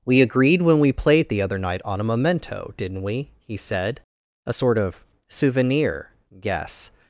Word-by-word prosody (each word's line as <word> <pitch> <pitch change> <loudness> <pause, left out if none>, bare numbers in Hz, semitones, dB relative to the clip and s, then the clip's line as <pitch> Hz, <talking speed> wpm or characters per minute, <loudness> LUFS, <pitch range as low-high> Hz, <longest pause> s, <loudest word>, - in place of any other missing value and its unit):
"We 125 +1 +5
agreed 130 +8 +4
when 165 -2 +5
we 145 -2 +5
played 155 +3 +3
the 105 -1 -1
other 95 0 -3
night 90 -1 -4
on 100 -1 -4
a - - -3
memento, 120 - -2
didn't 95 -1 -7
we?" 125 +8 -5
he 110 - -10
said. 100 - -3 0.5
"A - - -2
sort 120 -3 +1
of 95 -6 -3 0.2
souvenir? 135 +1 0 0.3
Guess?" - - -3
125 Hz, 170 wpm, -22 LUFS, 100-145 Hz, 0.5 s, We